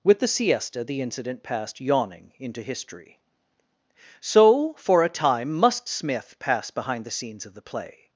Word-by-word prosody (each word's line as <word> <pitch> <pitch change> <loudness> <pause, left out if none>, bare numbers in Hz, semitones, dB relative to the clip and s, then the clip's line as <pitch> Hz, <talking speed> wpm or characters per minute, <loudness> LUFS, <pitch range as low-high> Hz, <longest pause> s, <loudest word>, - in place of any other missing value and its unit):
With 205 0 +7
the 250 - -1
siesta 210 - 0
the 135 +2 -7
incident 125 0 -7
passed, 110 +4 -7
yawning, 130 -11 -2
into 120 -3 -10
history. - - -11 1.0
So, 240 +9 +6
for 175 -3 +4
a 170 - 0
time, 145 -2 0
must 245 +9 +2
Smith 130 -8 -5
pass - - -1
behind 125 -3 -6
the 120 - -14
scenes 110 -2 -7
of 100 - -23
the 105 - -19
play. - - -11
130 Hz, 160 wpm, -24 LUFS, 115-195 Hz, 1.0 s, With